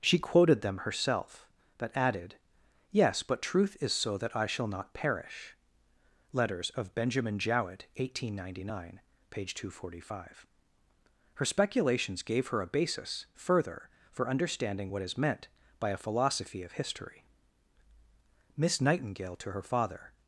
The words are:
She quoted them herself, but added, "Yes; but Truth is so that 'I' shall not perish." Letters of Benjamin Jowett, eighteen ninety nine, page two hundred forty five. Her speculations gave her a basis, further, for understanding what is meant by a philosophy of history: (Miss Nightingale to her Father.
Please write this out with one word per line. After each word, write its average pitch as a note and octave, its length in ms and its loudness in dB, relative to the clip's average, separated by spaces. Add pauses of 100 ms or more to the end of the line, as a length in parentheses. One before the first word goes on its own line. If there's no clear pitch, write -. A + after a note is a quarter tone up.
She - 160 6
quoted D#3+ 440 6
them G2 180 -2
herself, - 680 -4 (300)
but - 180 -6
added, G#2 400 0 (560)
"Yes; E3+ 300 6
but - 200 0
Truth G3 380 2
is A#2+ 140 0
so G#2 240 0
that A#2 180 -4
'I' A2 120 2
shall A#2 200 -2
not G2 260 -6
perish." - 640 -4 (800)
Letters G#2 380 0
of G2+ 240 -4
Benjamin A#2 420 0
Jowett, G2+ 480 0 (120)
eighteen B2+ 380 -4
ninety F#2 380 -8
nine, F2+ 300 -10 (280)
page G2 260 -8
two - 120 -8
hundred F2 120 -10
forty F2 340 -10
five. F#2 340 -12 (920)
Her C3+ 100 0
speculations D3 760 2
gave A#2+ 260 0
her A2+ 120 0
a F2+ 60 -4
basis, - 680 -4
further, - 560 0 (220)
for A#2+ 180 -2
understanding G#2+ 640 -2
what G2 120 -2
is F#2 160 -6
meant C#3 300 0 (300)
by G#2+ 120 0
a G2 80 0
philosophy A2 640 -2
of F2 80 -12
history: - 520 -8 (1300)
(Miss D3+ 240 2
Nightingale G#2+ 540 0
to - 160 -8
her F#2+ 100 -4
Father. A2 500 -2 (160)